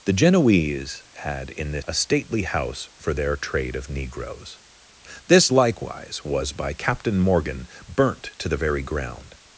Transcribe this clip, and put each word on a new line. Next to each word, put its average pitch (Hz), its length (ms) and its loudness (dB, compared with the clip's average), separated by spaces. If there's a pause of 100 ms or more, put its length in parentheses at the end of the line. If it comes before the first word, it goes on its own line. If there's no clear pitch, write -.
The 98 80 4
Genoese 95 880 4 (140)
had 67 340 -8
in 76 200 -6
this 73 140 -6
a 82 80 -6
stately 117 500 -2
house 67 520 -4
for - 180 -4
their 73 220 -2
trade 65 400 -4
of 67 140 -8
negroes. 62 680 -10 (680)
This 175 220 8
likewise - 760 0
was 69 280 -2
by 71 200 -6
Captain 107 460 -2
Morgan 76 500 2 (200)
burnt - 500 0
to - 100 -6
the 78 80 0
very 71 260 -2
ground. 65 540 -8 (220)